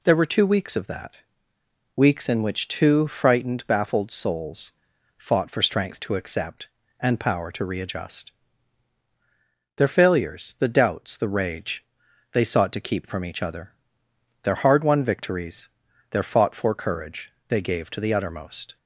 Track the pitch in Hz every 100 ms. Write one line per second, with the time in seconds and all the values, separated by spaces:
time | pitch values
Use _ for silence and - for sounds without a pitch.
0 | - 160 160 - 196 202 - - 95 90
1 | - - _ _ _ _ _ _ _ -
2 | 143 143 - 117 107 - - - 151 147
3 | 156 - 131 123 123 123 - 104 104 113
4 | 101 - 104 82 78 - - _ _ _
5 | _ _ - 104 - - - 110 95 -
6 | - 95 - - 82 _ - _ _ _
7 | 127 117 120 87 85 - 92 92 90 82
8 | - - - _ _ _ _ _ _ _
9 | _ _ _ _ _ _ _ - 139 -
10 | 180 165 80 - - - 127 135 113 80
11 | - - 107 101 92 82 - - _ _
12 | _ _ _ 120 113 120 95 104 - 95
13 | - 98 87 85 85 85 82 _ _ _
14 | _ _ _ _ - 95 135 147 151 147
15 | 123 95 - 92 85 - - _ _ _
16 | _ 101 95 117 104 - - - - 85
17 | 78 - - _ _ 110 92 87 78 -
18 | 107 104 92 80 78 - - -